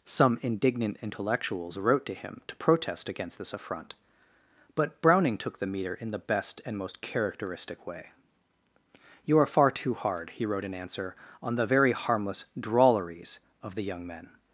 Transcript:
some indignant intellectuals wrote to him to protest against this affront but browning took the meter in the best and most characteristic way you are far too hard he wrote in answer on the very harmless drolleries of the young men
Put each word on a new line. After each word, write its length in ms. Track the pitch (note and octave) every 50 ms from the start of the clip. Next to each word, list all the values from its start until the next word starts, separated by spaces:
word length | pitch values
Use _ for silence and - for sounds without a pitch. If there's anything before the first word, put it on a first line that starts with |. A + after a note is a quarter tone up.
| _
some 340 | - - - D3 B2+ A#2 -
indignant 560 | - B2+ A2+ G2+ - C3 A#2+ A#2+ A#2 G#2 - -
intellectuals 760 | - G#2 - - G2 G#2 A#2 - - - G#2+ F2+ E2+ E2+ F2
wrote 280 | G2 F#2+ A2+ C3+ C3+ -
to 60 | - F#2+
him 280 | - - G2+ G2 - _
to 80 | - -
protest 540 | _ - - E3 E3 - - F2 - - -
against 280 | F2+ - F#2+ E2+ -
this 160 | - F#2+ - -
affront 420 | G2 - - F2+ E2 E2 - - _ _ _ _ _ _ _ _ _ _ _ _ _ _ _ _
but 260 | - D3+ D3+ - _
browning 360 | - E3 E3+ F#3+ F3+ C3+ A2
took 200 | - - A2 -
the 80 | - G2+
meter 280 | F#2+ F#2+ G2 F#2 F#2 F#2
in 180 | - A2+ A2+
the 60 | G#2
best 440 | G2 - - A2 G2 - - - - -
and 140 | C3 G#2+
most 240 | G2+ F#2+ F#2 - _
characteristic 840 | - - - B2+ G#2+ G2 - - G#2+ F#2 F2 - - - E2+ _ -
way 260 | F2 E2+ F#2 - - _ _ _ _ _ _ _ _ _ _ _ _ _ _ _ _ - - - - - _ _
you 120 | - D3+
are 80 | D#3 C#3+
far 240 | - - D#3 C#3+ C3+
too 240 | - - - C3+ A2+
hard 380 | - - G#2 F#2 E2+ E2+ E2+
he 140 | - - A#2
wrote 180 | G#2 G#2 G2 F#2+
in 100 | G2 F#2+
answer 420 | F#2 F#2 F#2 - - F#2+ F#2 - - - - - -
on 140 | - B2 A#2+
the 100 | A#2+ A#2
very 260 | G#2 C3 C3+ C#3 B2+
harmless 540 | A#2 - - - A#2 G#2+ G2+ G2 F#2+ - - _ _
drolleries 840 | C3+ A2 A2 A2 B2 C3 C3 A#2 G#2 F2+ E2+ E2+ E2+ E2+ - - - _ _ _ _
of 140 | - A2 F#2
the 80 | A2 G2+
young 220 | G2 F2+ F2 F2
men 240 | F2 E2+ E2 F2 F2+ - _ _ _